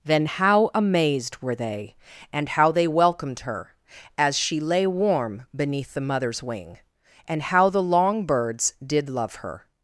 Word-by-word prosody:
Then 155 0 +2
how 200 +7 +4
amazed 155 - +1
were 125 -2 -4
they, 105 -3 -8 0.4
and 145 -1 -3
how 155 0 +5
they 170 0 +2
welcomed 165 -5 +1
her, - - -9 0.4
as 145 -1 +3
she 160 +1 0
lay 175 +5 +1
warm 180 - -1
beneath 140 -2 -4
the 145 - -5
mother's 130 -4 -3
wing, 100 -9 -10 0.5
and 160 -1 -4
how 180 +5 +4
the 195 0 0
long 185 +4 +2
birds 120 -7 0
did 145 0 -1
love 120 -4 -5
her. - - -12
150 Hz, 160 wpm, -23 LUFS, 125-175 Hz, 0.5 s, how